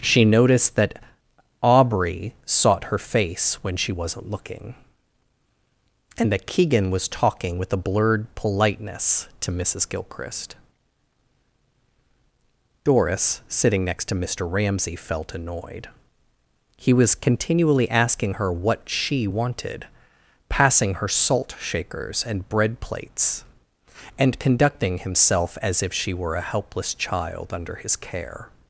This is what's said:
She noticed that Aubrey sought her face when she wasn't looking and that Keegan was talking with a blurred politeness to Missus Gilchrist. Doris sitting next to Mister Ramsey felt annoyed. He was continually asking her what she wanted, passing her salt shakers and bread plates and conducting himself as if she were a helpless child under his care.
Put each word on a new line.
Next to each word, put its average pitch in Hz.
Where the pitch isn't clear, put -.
She -
noticed 120
that 104
Aubrey 107
sought -
her 104
face -
when 90
she -
wasn't 85
looking -
and 113
that 98
Keegan 127
was 92
talking 90
with 92
a 101
blurred 107
politeness 104
to -
Missus 87
Gilchrist. -
Doris 101
sitting 101
next 87
to -
Mister 90
Ramsey 98
felt -
annoyed. 85
He -
was 123
continually 143
asking 117
her 95
what 92
she 127
wanted, 113
passing 127
her 101
salt -
shakers -
and 101
bread 110
plates -
and 135
conducting 120
himself 90
as 98
if 92
she -
were 87
a 87
helpless -
child 85
under 85
his -
care. -